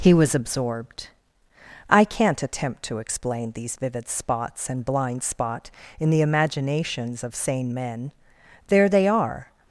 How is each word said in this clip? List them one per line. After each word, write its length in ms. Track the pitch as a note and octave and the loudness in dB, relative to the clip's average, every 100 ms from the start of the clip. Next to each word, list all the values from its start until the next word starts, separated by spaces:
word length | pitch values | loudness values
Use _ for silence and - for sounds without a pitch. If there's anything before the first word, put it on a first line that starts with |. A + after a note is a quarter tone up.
He 140 | F#3+ | 8
was 180 | F3 D3+ | 8 6
absorbed. 760 | C#3+ A2+ C#3+ B2 A#2 A#2 - - _ _ _ _ _ - - - | 2 -2 -4 -4 -6 -10 -16 -20 _ _ _ _ _ -20 -20 4
I 180 | G#3 | 4
can't 360 | G#3+ - G#3+ D3 | 4 2 0 2
attempt 400 | C#3 - C#3+ A2 | -4 -4 -6 -6
to 120 | - A2 | -8 -8
explain 540 | A2 - B2 A#2 A2+ | -6 -6 -4 -4 -6
these 240 | A#2 A#2 | -8 -10
vivid 340 | - C3 B2 - | -6 -6 -6 -8
spots 580 | - - A#2+ A#2 - - | -8 -2 -2 -4 -8 -6
and 160 | B2+ | -6
blind 380 | A#2+ C#3 C3 B2 | -2 -2 -2 -4
spot 480 | - - A#2 A#2 - - - - | -6 -4 -4 -6 -12 -20 -20 -2
in 100 | D#3 | 2
the 120 | D#3 | 4
imaginations 1000 | D3+ D3+ D#3 D3 C3+ D3+ D#3+ - A#2+ A#2+ | 4 2 2 0 -2 -2 -4 -6 -6 -8
of 120 | A#2+ | -8
sane 360 | - - C3 B2 | -6 -4 -2 -4
men; 400 | B2 B2 A#2 C#3 _ _ _ - - - | -4 -6 -8 -10 _ _ _ -20 -20 2
there 200 | G3 G3+ | 4 6
they 180 | G3 F#3+ | 4 4
are! 440 | G#3 C3 C3 - _ _ | 2 0 -6 -14 _ _